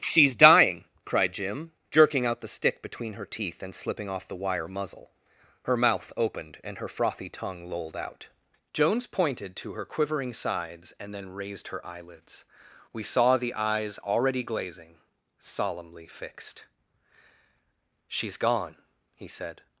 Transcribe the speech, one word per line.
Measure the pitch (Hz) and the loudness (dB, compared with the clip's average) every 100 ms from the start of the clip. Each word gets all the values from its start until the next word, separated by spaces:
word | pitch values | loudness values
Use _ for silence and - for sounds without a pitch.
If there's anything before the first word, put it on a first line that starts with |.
"She's | - - 139 | 4 4 4
dying," | 117 156 175 117 85 - _ | 10 10 10 6 0 -14 _
cried | - 113 95 | -2 2 2
Jim, | 95 98 117 165 _ _ | 0 -2 -2 -8 _ _
jerking | 156 156 139 | 6 8 6
out | 123 117 | 0 0
the | 110 | -6
stick | - 139 - | 0 0 0
between | - - 117 | -12 -6 -6
her | 107 | -6
teeth | 98 - 95 - | -8 -4 -6 -6
and | 95 | -8
slipping | - 117 104 104 | -4 -4 -4 -4
off | 95 - | -6 -6
the | |
wire | 92 95 92 82 | -4 -2 -2 -2
muzzle. | 95 95 - - _ _ _ _ _ | -4 -6 -8 -18 _ _ _ _ _
Her | - 120 | 0 2
mouth | 120 95 - - | 4 2 -4 0
opened | 113 90 80 - | 0 -2 -12 -12
and | - 101 | -12 -8
her | 107 | -10
frothy | - 117 - 92 | 0 0 0 -10
tongue | - 104 90 87 | -6 -6 -6 -6
lolled | 87 80 | -4 -4
out. | 87 80 - - _ _ _ _ | -6 -8 -10 -20 _ _ _ _
Jones | - 151 226 | 2 2 2
pointed | - - 160 131 101 | -2 0 0 0 -8
to | 92 110 | -10 -8
her | 98 | -8
quivering | 98 - 147 151 127 | -6 -2 0 0 -4
sides | 113 120 92 82 85 87 - | -4 -2 -2 -4 -10 -16 -12
and | 101 | -10
then | 101 95 | -8 -8
raised | 95 98 101 - | -8 -8 -8 -8
her | 92 | -10
eyelids. | - 87 85 82 - - - - - - - | -8 -12 -14 -18 -18 -20 -20 -20 -20 -20 -12
We | 113 | -8
saw | 104 127 123 127 | -2 4 4 4
the | 120 | 0
eyes | 107 107 107 107 - | -2 0 0 -2 -6
already | 98 107 131 131 | 0 2 2 0
glazing, | 120 110 95 85 82 82 _ _ _ _ | -2 -4 -4 -10 -18 -20 _ _ _ _
solemnly | - - 101 87 85 85 82 | -10 -2 -2 -2 -10 -14 -16
fixed. | - 80 - - - - _ _ _ _ _ - _ _ _ _ _ _ _ _ | -12 -12 -10 -14 -14 -20 _ _ _ _ _ -20 _ _ _ _ _ _ _ _
"She's | - 107 - | -6 -6 0
gone," | 113 117 82 76 _ _ _ | 2 2 -2 -10 _ _ _
he | _ 95 | _ -12
said. | - 87 82 _ _ | -8 -8 -10 _ _